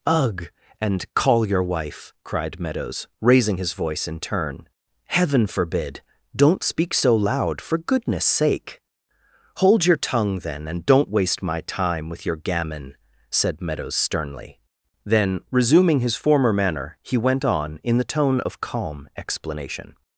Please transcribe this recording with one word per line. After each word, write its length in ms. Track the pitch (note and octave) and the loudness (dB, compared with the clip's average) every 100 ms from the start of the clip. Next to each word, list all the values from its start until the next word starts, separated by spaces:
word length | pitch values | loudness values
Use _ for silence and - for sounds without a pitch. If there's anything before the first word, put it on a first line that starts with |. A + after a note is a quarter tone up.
| - | 0
"Ugh!" 420 | E3 C3 F#2 E2 _ _ _ | 2 0 -2 -12 _ _ _
"And 260 | G#2+ F#2+ - | -2 -2 -2
call 320 | - C#3 A#2 | -2 2 2
your 180 | G#2+ F#2+ | 2 0
wife!" 500 | F2+ E2+ D#2 - - _ | 0 -2 -4 -10 -18 _
cried 360 | - F2 D#2+ E2+ | -6 -4 -4 -6
Meadows, 480 | E2+ D#2 C2 - - _ | -6 -4 -6 -8 -12 _
raising 400 | A2+ B2+ G#2+ F#2 | 4 6 4 -2
his 160 | F2+ | -4
voice 340 | - E2 D2+ - | -4 -4 -4 -6
in 140 | D#2+ | -8
turn. 480 | - G2 D2+ C2+ - _ _ _ _ | -4 -4 -4 -6 -16 _ _ _ _
"Heaven 400 | - F3 C#3 G#2+ | -2 2 2 2
forbid! 560 | - E2+ F2 D2 C#2+ _ _ _ A2 | 0 -2 -2 -4 -10 _ _ _ 2
Don't 260 | C#3+ F#3 | 4 4
speak 320 | - - F3 | 0 0 -2
so 220 | - C3 A2+ | 2 4 4
loud, 440 | G2+ C3 F#2 D2+ | 2 0 -2 -2
for 180 | - E3 | -4 -4
goodness' 460 | - C4 - F2 | 0 -2 0 0
sake!" 560 | - - D#3 - - - _ _ _ _ _ _ _ - | 2 2 2 0 -6 -20 _ _ _ _ _ _ _ 2
"Hold 300 | F#3+ A3 E3 | 4 4 4
your 100 | D#3 | 2
tongue 420 | - B2 G#2 F#2+ | 2 0 0 0
then 300 | E2+ D2 D#2 | -4 -6 -6
and 160 | E2+ | -4
don't 260 | E2+ C3+ - | 4 4 4
waste 320 | G#2 F#2 - | 0 0 -2
my 200 | F2+ E2 | -2 -4
time 460 | - - F2+ E2+ D#2 | -6 -4 -2 -2 -6
with 160 | E2+ | -6
your 120 | F2+ D#2+ | -4 -4
gammon," 580 | E2+ E2+ D#2+ D2+ C2+ - _ _ _ | -2 -2 -2 -6 -12 -16 _ _ _
said 320 | - G2 D#2 | -2 -2 -2
Meadows 360 | F2 D2+ C#2 - | -6 -6 -4 -2
sternly. 640 | - E2+ C#2+ C#2 G#1 - _ _ _ _ | 0 -2 -4 -10 -14 -20 _ _ _ _
Then 360 | G#2 A2 G2 F#2 _ | 0 2 2 -2 _
resuming 480 | B2+ A#2+ D#3+ F#3 C#3+ | 0 6 6 6 2
his 160 | A#2+ | 0
former 380 | - D3+ D3 B2 | 0 2 4 4
manner 440 | G2+ G2 D2+ C#2+ - | 2 0 -2 -8 -14
he 140 | - B2+ | -4 0
went 280 | B2 C3 | 0 0
on 360 | B2+ E2+ D2+ D#2+ | 0 0 -2 -6
in 140 | A#2 A#2 | 0 0
the 160 | A#2+ | 0
tone 260 | D#3 C#3+ C3 | 0 0 0
of 200 | - - | -2 -6
calm 480 | - A#2+ F2+ D2 C#2+ - | -8 -6 -6 -8 -12 -14
explanation. 800 | - - D#2 D2+ C#2+ - - _ _ | -8 -8 -6 -8 -8 -10 -14 _ _